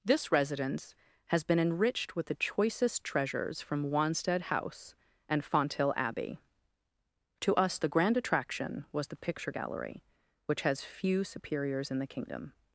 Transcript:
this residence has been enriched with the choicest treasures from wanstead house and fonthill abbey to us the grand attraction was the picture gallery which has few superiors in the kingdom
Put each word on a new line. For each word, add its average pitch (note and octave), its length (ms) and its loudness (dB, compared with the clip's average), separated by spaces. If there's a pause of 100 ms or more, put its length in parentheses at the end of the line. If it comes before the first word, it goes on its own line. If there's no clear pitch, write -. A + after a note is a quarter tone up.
this C4+ 280 2
residence C#3+ 640 0 (320)
has E3 160 2
been E3+ 160 4
enriched E3+ 560 0
with E3+ 100 -2
the D#3 100 -2
choicest - 680 0
treasures - 580 -2
from C#3+ 300 -2
wanstead D#3+ 520 2
house - 520 -6 (340)
and D3+ 160 2
fonthill C#3+ 520 2
abbey - 440 -4 (1000)
to G3 120 4
us F#3 240 2
the D#3+ 100 0
grand F#3+ 300 4
attraction - 760 -2
was D3 160 -4
the E3 80 -8
picture - 360 -4
gallery - 520 -6 (440)
which D3+ 160 -2
has C#3 240 0
few F#3+ 400 0
superiors C#3 680 -4
in C3+ 80 0
the C3+ 80 -2
kingdom - 500 -8 (200)